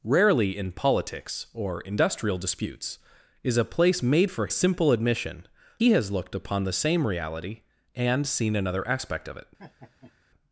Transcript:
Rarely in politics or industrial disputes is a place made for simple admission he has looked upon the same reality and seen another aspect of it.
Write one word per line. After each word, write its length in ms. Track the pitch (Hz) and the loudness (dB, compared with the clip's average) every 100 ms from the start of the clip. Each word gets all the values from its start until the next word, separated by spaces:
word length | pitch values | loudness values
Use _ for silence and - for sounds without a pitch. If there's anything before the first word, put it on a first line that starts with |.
Rarely 540 | 107 147 208 143 98 95 | 2 4 4 4 2 0
in 140 | 95 | -6
politics 720 | - 139 110 - 73 - - - | -2 2 2 0 -10 -10 -12 -12
or 280 | 113 101 87 | -6 -4 -4
industrial 580 | 95 104 175 - 107 92 | -4 0 0 0 -2 -2
disputes 580 | - - 95 64 - - _ _ _ _ | -4 -4 -8 -8 -12 -12 _ _ _ _
is 120 | 135 | 0
a 100 | 117 | 0
place 360 | 110 - 175 180 | 0 2 2 4
made 300 | 123 151 190 | 2 2 2
for 160 | - 101 | 0 -4
simple 420 | - 180 180 156 | 2 0 4 2
admission 560 | 117 117 117 - - - _ _ _ | 4 2 0 -4 -12 -18 _ _ _
he 140 | 240 | 4
has 180 | 190 98 | 4 2
looked 240 | 98 - | -4 -4
upon 300 | 95 - 101 | -8 -4 -2
the 80 | 95 | 0
same 340 | - 151 170 123 | 0 0 2 0
reality 560 | 87 80 80 95 113 _ _ _ | -2 -4 -6 -8 -12 _ _ _
and 320 | - 123 131 143 | -4 0 0 -2
seen 300 | - 110 107 | 0 0 0
another 320 | 95 92 - | 0 -2 -2
aspect 400 | 127 - 78 - | -6 -4 -8 -8
of 100 | 69 | -14
it. 100 | - _ 185 _ 127 _ 123 _ _ _ _ | -16 _ -20 _ -20 _ -20 _ _ _ _